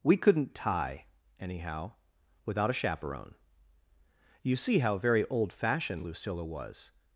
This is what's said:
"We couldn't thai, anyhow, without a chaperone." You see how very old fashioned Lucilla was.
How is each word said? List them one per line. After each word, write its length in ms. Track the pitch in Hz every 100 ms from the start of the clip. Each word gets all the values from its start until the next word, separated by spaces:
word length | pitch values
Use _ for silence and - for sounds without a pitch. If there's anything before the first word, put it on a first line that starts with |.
"We 140 | 139 196
couldn't 320 | - 160 135
thai, 600 | - 110 90 67 69 - _ _ _
anyhow, 580 | 92 90 85 78 92 - _ _ _ _
without 260 | - 101 107
a 80 | 127
chaperone." 560 | 107 80 73 67 50 - _ _ _ _ _ _ _ _ _ _
You 140 | 127
see 240 | 127 - 208
how 180 | 120 98
very 300 | 120 113 -
old 240 | 123 98
fashioned 540 | - 113 151 - 85
Lucilla 420 | 82 82 - 85
was. 480 | 82 76 55 50 - _ _